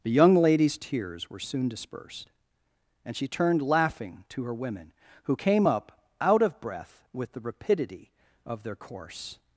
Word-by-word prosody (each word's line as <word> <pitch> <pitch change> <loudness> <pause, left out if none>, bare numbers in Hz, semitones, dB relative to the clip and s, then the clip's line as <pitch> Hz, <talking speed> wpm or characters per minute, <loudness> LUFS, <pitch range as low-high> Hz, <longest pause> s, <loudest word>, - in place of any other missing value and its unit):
The 115 - -3
young 165 +9 +8
lady's 155 -3 +5
tears 90 -10 -7
were 100 - -15
soon 130 +6 -3
dispersed, 110 - -13 0.7
and 120 - -9
she 135 - -4
turned 170 +3 +1
laughing 140 - 0
to 130 - -7
her 120 0 -6
women, 110 -10 -9 0.3
who 140 - 0
came 200 +8 +3
up 105 0 -2
out 205 +6 +5
of 210 -9 +1
breath - - -12
with 125 -2 -7
the 130 - -11
rapidity 120 - -4 0.3
of 115 -2 -9
their 105 -3 -8
course. - - -13
130 Hz, 165 wpm, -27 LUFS, 110-160 Hz, 0.7 s, young